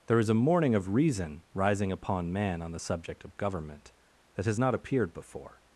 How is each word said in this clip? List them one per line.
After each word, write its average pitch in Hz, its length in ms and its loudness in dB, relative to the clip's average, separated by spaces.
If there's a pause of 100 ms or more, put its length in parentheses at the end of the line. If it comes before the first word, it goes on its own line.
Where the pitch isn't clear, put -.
There 117 120 6
is 110 100 2
a 110 120 4
morning 156 320 4
of 95 160 0
reason 98 540 0 (100)
rising 98 400 0
upon 90 400 -2
man 95 300 -2
on 82 100 -8
the 82 80 -8
subject - 460 -8
of 101 120 -18
government, 78 540 -6 (440)
that 90 100 -4
has 110 160 0
not 127 160 2
appeared 104 400 -2
before. - 480 -16 (120)